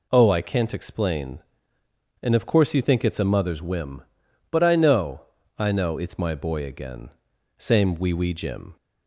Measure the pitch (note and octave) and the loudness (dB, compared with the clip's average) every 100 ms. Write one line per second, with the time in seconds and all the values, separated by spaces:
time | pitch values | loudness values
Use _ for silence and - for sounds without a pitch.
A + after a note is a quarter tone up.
0 | _ B2+ A2+ F2 - B2 A2+ F#2+ - - | _ 6 6 4 0 -4 -2 -6 -10 -4
1 | G2 D#2+ C2 D2+ _ _ _ _ _ _ | -2 -2 -6 -12 _ _ _ _ _ _
2 | _ _ B2 A#2 - D#3+ D3 D3 - B2 | _ _ 0 0 2 2 4 2 2 2
3 | A2+ - G2 G2+ F2+ D#2 E2+ F2+ C#2+ C2+ | 0 0 2 2 0 -6 -4 -6 -6 -12
4 | _ _ _ _ _ D#3+ E3+ E3+ D#3+ A#2 | _ _ _ _ _ 2 4 4 4 4
5 | D#2 C2+ _ _ _ - G#2 G2+ F2 D2+ | 0 -10 _ _ _ -4 0 0 0 -2
6 | F2+ - F2 D2 E2 D#2+ C#2 C#2 C2+ A#1+ | -6 -4 -4 -4 -4 -4 -6 -8 -12 -12
7 | B1 _ _ _ _ _ - A2+ F#2+ E2 | -16 _ _ _ _ _ 0 2 4 0
8 | F2+ E2+ F2+ E2 D2+ G#1+ G1+ - _ _ | -2 0 -2 -2 -6 -8 -14 -20 _ _